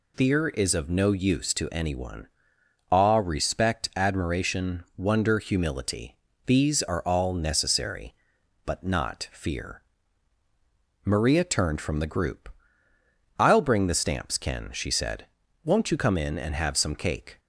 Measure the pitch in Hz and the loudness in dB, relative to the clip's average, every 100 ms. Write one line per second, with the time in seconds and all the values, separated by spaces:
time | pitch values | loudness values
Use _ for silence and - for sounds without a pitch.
0 | _ - 131 147 160 - 95 90 76 90 | _ -4 0 0 -2 -2 0 0 0 2
1 | 101 98 95 76 - - 82 82 80 65 | 2 2 2 0 -2 -4 -4 -4 -4 -4
2 | 62 - - _ _ _ _ _ _ 90 | -8 -12 -16 _ _ _ _ _ _ 4
3 | 101 110 90 76 - - 113 113 - - | 6 4 2 -2 -2 0 0 0 -6 0
4 | 98 95 85 87 92 95 92 87 - - | 0 0 0 0 -2 -2 -4 -6 -10 -4
5 | 95 110 107 107 - 98 82 65 - - | 0 2 2 0 0 0 0 -2 -6 -10
6 | 58 _ _ _ - 131 143 147 - 85 | -12 _ _ _ 2 4 4 0 -2 -2
7 | 87 90 92 90 78 73 - - 113 92 | 0 2 2 0 0 0 0 -2 -2 -8
8 | - _ _ _ _ _ - 73 90 90 | -14 _ _ _ _ _ -8 -6 -2 -2
9 | 58 - - - 87 64 50 - _ _ | -2 -6 -14 -8 -6 -4 -8 -16 _ _
10 | _ _ _ _ _ _ _ _ _ _ | _ _ _ _ _ _ _ _ _ _
11 | 98 104 120 156 175 - 87 76 - 76 | 0 2 4 4 2 0 0 0 -2 -2
12 | 78 95 85 - - - _ _ _ _ | -2 -2 -2 -4 -16 -20 _ _ _ _
13 | _ _ _ - 123 220 143 107 95 85 | _ _ _ 2 6 6 4 2 2 0
14 | - 65 - - - 64 52 - - - | -2 -4 -4 -6 -4 -6 -8 -8 -4 -4
15 | 57 55 - _ _ _ 156 208 - 160 | -4 -8 -14 _ _ _ 0 0 2 0
16 | 123 90 73 82 69 71 78 71 78 73 | 2 0 -2 -4 -6 -4 -2 0 -2 -2
17 | 92 69 - - | -4 -4 -10 -20